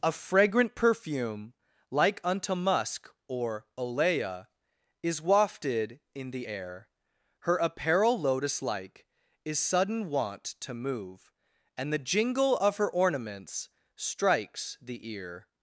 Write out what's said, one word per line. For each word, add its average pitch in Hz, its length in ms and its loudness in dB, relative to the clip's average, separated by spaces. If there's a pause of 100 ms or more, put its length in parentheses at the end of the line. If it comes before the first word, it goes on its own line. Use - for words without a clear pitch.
a 160 80 4
fragrant 208 600 4
perfume 123 800 0 (380)
like 165 320 4
unto 185 320 -2
musk 180 580 -2 (140)
or 117 400 -4 (100)
olea 123 680 0 (560)
is 165 180 -2
wafted 147 800 2 (160)
in 131 160 -8
the 123 160 -6
air; 95 440 -10 (520)
Her 175 160 2
apparel 170 600 2
lotus 139 440 0
like 104 460 -6 (360)
is 156 160 -4
sudden 196 500 0
wont 117 360 -2 (160)
to - 120 -10
move; 117 600 -8 (440)
and 143 140 -4
the 151 80 0
jingle 247 600 2
of 202 180 2
her 208 120 2
ornaments 123 760 -2 (300)
strikes - 840 0
the 120 280 -10
ear. 92 400 -10 (140)